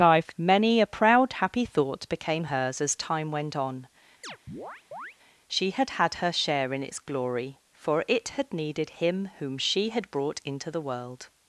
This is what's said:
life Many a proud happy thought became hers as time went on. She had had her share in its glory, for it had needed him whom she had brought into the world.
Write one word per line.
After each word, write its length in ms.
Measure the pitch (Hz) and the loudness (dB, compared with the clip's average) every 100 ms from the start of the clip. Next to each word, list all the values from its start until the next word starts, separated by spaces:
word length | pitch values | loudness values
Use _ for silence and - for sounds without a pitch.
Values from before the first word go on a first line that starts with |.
life 300 | 175 160 - | 8 6 4
Many 460 | - 170 196 220 233 | -2 4 6 6 4
a 60 | 208 | 2
proud 460 | - 220 240 262 | 4 6 6 4
happy 300 | - 190 247 | 0 -2 0
thought 460 | 240 - 139 127 - | 0 0 0 -4 -6
became 360 | 165 - 160 | -6 -2 -2
hers 380 | 156 135 131 131 | -2 -2 -2 -2
as 140 | 147 | -2
time 380 | - - 160 156 | -2 -4 -4 -2
went 240 | 151 151 147 | -4 -4 -4
on. 320 | 135 131 127 _ _ _ - - - - - - _ 679 1077 - _ _ _ | -4 -6 -14 _ _ _ -16 -16 -14 -12 -12 -16 _ -14 -14 -18 _ _ _
She 240 | - 190 | -2 -2
had 180 | 190 262 | 0 -2
had 240 | - 165 - | 2 0 2
her 80 | 175 | -2
share 420 | - - 143 127 | 0 0 0 0
in 120 | 135 | -4
its 160 | 135 - | -6 -10
glory, 580 | - 139 127 123 131 135 _ | -6 -4 -2 -2 -6 -12 _
for 320 | _ - 151 - | _ -2 0 2
it 220 | 247 - - | 0 0 -6
had 160 | 277 | -4
needed 380 | 170 151 147 156 | -4 -4 -4 -6
him 400 | - 170 185 196 - | 0 0 0 -6 -6
whom 180 | 139 135 | -6 -4
she 320 | - 185 214 | 0 0 0
had 220 | 226 185 | -2 -4
brought 320 | 143 143 - | -4 -4 -4
into 260 | 147 139 - | -8 -8 -6
the 120 | 165 | -6
world. 480 | 139 123 123 123 - _ | -4 -6 -8 -14 -18 _